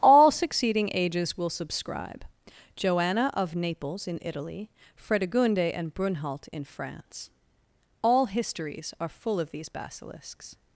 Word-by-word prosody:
all 295 +3 +12
succeeding 225 - +1
ages 175 -2 0
will 170 -2 -2
subscribe: 170 -2 -6 0.5
Joanna 185 +8 +2
of 185 -4 -2
Naples 170 +1 -4
in 170 -2 -4
Italy, 165 +6 -8 0.3
Fredegunde 205 -3 +2
and 165 -3 -6
Brunhalt 155 -7 -4
in 150 -2 -8
France, 140 - -11 0.7
all 250 +4 +6
histories 165 - -4
are 165 0 -4
full 215 +3 -3
of 165 -1 -3
these 155 +2 -9
basilisks. - - -12
175 Hz, 125 wpm, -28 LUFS, 165-215 Hz, 0.7 s, all